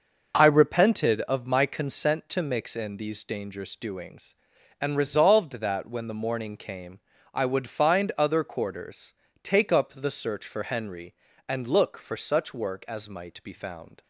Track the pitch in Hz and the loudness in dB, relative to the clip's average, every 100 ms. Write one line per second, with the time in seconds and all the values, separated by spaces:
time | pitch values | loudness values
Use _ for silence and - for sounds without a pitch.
0 | _ _ _ - 151 147 143 - 214 - | _ _ _ 6 6 8 4 6 4 4
1 | 131 107 - 131 120 131 143 - 143 - | 2 0 0 -4 0 0 0 -2 -4 0
2 | 151 156 _ - 151 120 - 120 107 101 | 0 -2 _ -4 -2 -4 -4 -6 -6 -6
3 | 107 104 - 104 101 98 98 - 110 92 | -4 -4 -4 -6 -6 -8 -8 -6 -6 -6
4 | 87 95 - _ _ _ _ _ 143 143 | -10 -14 -20 _ _ _ _ _ -2 0
5 | 139 151 170 214 160 120 104 98 - 120 | 2 6 8 6 4 -4 -2 -2 -4 -6
6 | 113 110 113 117 107 104 - 95 90 95 | -6 -4 -2 -2 -4 -8 -10 -10 -12 -16
7 | _ _ _ - 131 135 131 - 156 185 | _ _ _ -2 0 0 -2 0 4 4
8 | 202 - 151 160 151 - 104 90 90 - | 0 0 2 2 -2 -4 -4 -4 -10 -10
9 | - _ _ _ - 196 208 160 135 139 | -12 _ _ _ 2 2 4 2 2 -4
10 | 139 - 117 104 - 110 101 120 107 87 | -2 -2 -2 -4 -6 -8 -4 -4 -4 -10
11 | 87 _ _ _ - 131 120 180 170 - | -12 _ _ _ -6 -6 2 4 2 -2
12 | - 113 - 151 - 120 101 95 - 113 | -8 -4 0 0 0 -6 -6 -6 -8 -8
13 | 101 95 87 - - - 98 85 - - | -8 -10 -12 -12 -14 -10 -10 -10 -16 -20